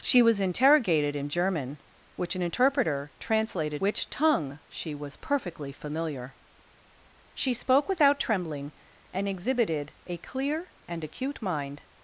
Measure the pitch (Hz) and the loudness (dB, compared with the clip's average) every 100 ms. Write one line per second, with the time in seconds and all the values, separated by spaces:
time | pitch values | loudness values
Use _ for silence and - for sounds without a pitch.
0 | - 247 233 202 190 175 269 294 208 160 | 6 6 6 4 0 4 6 6 4 2
1 | 147 143 143 175 185 175 127 147 - - | 2 -2 -2 0 0 0 -4 -8 -14 -20
2 | - - 180 185 175 - 262 269 190 139 | -16 -6 -4 -2 -2 2 2 2 0 -2
3 | 147 _ - 220 220 185 156 147 196 - | -6 _ -2 0 0 -2 -2 0 0 -2
4 | - - 311 247 139 143 _ - 160 147 | -8 0 2 2 -2 -8 _ -10 -6 -6
5 | 143 - - 285 185 - 139 135 151 156 | -8 -10 -2 -2 -2 -6 -8 -6 -4 -2
6 | 165 135 127 - - - _ _ _ - | -2 -4 -8 -12 -20 -20 _ _ _ -20
7 | - _ _ - 262 240 - 262 285 381 | -20 _ _ -4 -2 -2 4 4 4 2
8 | 285 277 - 196 170 147 143 - - - | 4 2 0 -2 -2 -4 -6 -10 -20 -20
9 | - 185 202 185 190 247 196 156 143 - | -8 -4 -2 -2 0 0 2 0 -4 -10
10 | - 175 - 262 277 311 359 - - 165 | -8 -8 -6 -4 -2 -2 -6 -18 -8 -6
11 | 156 - 269 285 208 151 139 143 - - | -6 -4 -4 -2 -2 -2 -4 -8 -14 -20